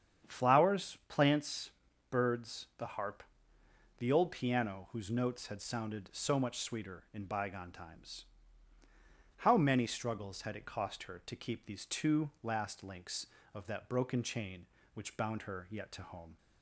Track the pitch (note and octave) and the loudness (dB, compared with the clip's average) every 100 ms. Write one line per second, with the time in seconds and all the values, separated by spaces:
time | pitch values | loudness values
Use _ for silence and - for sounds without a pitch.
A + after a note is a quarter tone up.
0 | _ _ - - B2 C#3 F3+ G3 - - | _ _ -16 2 8 10 8 4 -4 -14
1 | _ - C#3+ D3 D3 - - _ _ _ | _ 4 6 6 0 -8 -10 _ _ _
2 | _ B2+ B2 A#2+ A#2 - - - A2+ - | _ 2 4 2 -4 -12 -14 -10 -8 -4
3 | G2+ - - _ _ _ _ - _ _ | -4 -6 -20 _ _ _ _ -20 _ _
4 | A#2+ D3 F3 - B2 B2 A2 F#2+ F2+ A#2 | 4 4 4 0 2 2 2 -4 -8 -8
5 | F#2+ A#2 B2 B2 - G#2 - A#2 A2 G#2+ | -2 2 2 -2 -10 -10 -6 -6 -4 -6
6 | F2+ - - C#3+ B2 - - A#2 G2 F2 | -8 -6 2 2 2 -2 -6 -6 -6 -12
7 | _ A2 F#2 G#2 G2+ F#2+ F2+ - E2+ D#2+ | _ -10 -2 -2 -2 -4 -10 -12 -14 -16
8 | C#2+ - - - - - - - - - | -14 -16 -16 -20 -20 -20 -20 -20 -20 -20
9 | - - - - G#3 A#3+ C#3+ C3 A2+ - | -20 -20 -20 0 6 6 8 6 4 -2
10 | B2 G#2+ G2+ F#2+ A2 G#2 - - G2 - | -4 -4 -6 -8 -8 -8 -6 -4 -4 -4
11 | - F2+ - - - A2+ - G2 - - | -12 -12 -12 -8 -6 -6 -8 -12 -6 -2
12 | D#3 D3+ D3+ _ A2+ A2 G#2 - G2 F#2 | 2 2 0 _ -2 -2 -2 -8 -12 -12
13 | F2+ - - - - G#2+ F#2+ G2 - B2 | -8 -8 -10 -16 -12 -12 -6 -6 -2 0
14 | B2+ B2+ A2 A#2+ G2 F#2 F2+ _ _ - | 2 0 -2 -4 -6 -10 -16 _ _ -12
15 | G#2 - A2 A2 - F#2+ F#2 G#2+ F2+ - | -10 -4 -2 -2 -6 -10 -8 -10 -10 -12
16 | F#2 F2 E2 E2+ _ _ | -14 -14 -16 -20 _ _